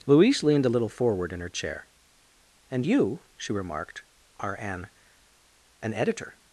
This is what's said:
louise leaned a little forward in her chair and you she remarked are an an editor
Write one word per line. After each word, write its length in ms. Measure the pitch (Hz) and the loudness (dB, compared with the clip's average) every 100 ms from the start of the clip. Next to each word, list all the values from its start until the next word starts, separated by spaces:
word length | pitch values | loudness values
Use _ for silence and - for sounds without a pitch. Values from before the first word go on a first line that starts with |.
| - | 6
louise 340 | 143 220 277 | 6 8 4
leaned 240 | 151 147 | 2 2
a 40 | 127 | 2
little 200 | 120 107 | 2 -2
forward 420 | - 120 98 87 | 0 0 0 -4
in 100 | 87 | -6
her 80 | 87 | -8
chair 380 | - 85 - - _ _ _ _ _ _ _ _ | -8 -8 -10 -14 _ _ _ _ _ _ _ _
and 160 | 127 | -4
you 340 | 139 269 104 151 _ | 0 2 2 -2 _
she 160 | - - | -14 -6
remarked 540 | 104 92 76 - - - _ _ - | -6 -4 -8 -10 -14 -20 _ _ -10
are 180 | 104 98 | -10 -8
an 320 | 107 92 90 _ _ _ _ _ _ _ _ _ | -8 -8 -12 _ _ _ _ _ _ _ _ _
an 100 | 113 | -8
editor 440 | 110 170 220 - - _ | -4 -4 -4 -12 -18 _